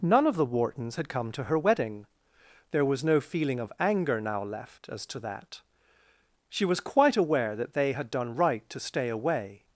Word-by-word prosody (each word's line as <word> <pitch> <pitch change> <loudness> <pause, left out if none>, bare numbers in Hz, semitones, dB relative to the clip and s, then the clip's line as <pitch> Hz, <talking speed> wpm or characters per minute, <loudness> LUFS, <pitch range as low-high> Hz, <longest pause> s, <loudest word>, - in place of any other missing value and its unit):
None 230 - +6
of 310 - +3
the 155 - +3
Whartons 120 -1 -2
had 165 -4 -5
come 120 -4 -4
to 140 - -5
her 160 +4 +1
wedding. 110 - +1 0.6
There 145 -2 +3
was 135 0 0
no 155 -2 +5
feeling 140 -3 -2
of 115 -3 -7
anger 180 - +2
now 105 -2 -3
left 105 +1 -11
as - - -9
to - - -8
that. - - -10 0.9
She 200 - -1
was 180 -1 +2
quite 280 -3 +5
aware 130 - +2
that 120 - -6
they 140 -1 +2
had 135 -3 -6
done 120 -3 -3
right 150 -10 +2
to - - -9
stay 120 - -3
away. 110 -5 -3
135 Hz, 195 wpm, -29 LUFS, 115-165 Hz, 0.9 s, None